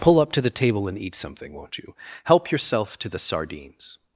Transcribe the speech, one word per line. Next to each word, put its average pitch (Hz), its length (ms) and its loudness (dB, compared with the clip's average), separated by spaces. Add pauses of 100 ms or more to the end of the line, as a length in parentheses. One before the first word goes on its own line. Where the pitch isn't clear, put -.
Pull 170 180 6
up 151 140 2
to 143 80 0
the 123 80 0
table 104 400 0
and 92 80 -8
eat 95 180 -8
something, 71 380 -4
won't - 240 -14
you? - 180 -18 (300)
Help 175 260 6
yourself 113 460 0
to - 100 -10
the 92 120 -4
sardines." 76 800 -6 (160)